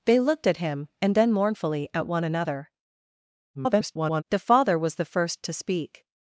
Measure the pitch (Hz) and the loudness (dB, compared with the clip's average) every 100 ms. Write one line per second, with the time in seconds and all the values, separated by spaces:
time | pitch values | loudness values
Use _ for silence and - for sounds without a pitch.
0 | - 247 254 311 - 170 170 143 147 _ | 4 4 2 0 0 0 -4 -6 -10 _
1 | 196 202 233 208 202 220 160 151 143 170 | 2 4 4 2 0 -2 -4 -4 -4 -4
2 | 156 170 165 165 165 139 147 _ _ _ | -2 -2 -2 -2 -4 -6 -10 _ _ _
3 | _ _ _ _ _ 139 131 208 - 160 | _ _ _ _ _ -6 0 0 -2 -4
4 | 156 160 - 202 - 247 254 165 160 - | -2 -2 -2 -4 4 4 4 0 -2 -4
5 | 160 180 170 - - 160 - 180 143 - | -4 -2 -2 -4 -10 -10 -4 -4 -6 -14
6 | _ _ | _ _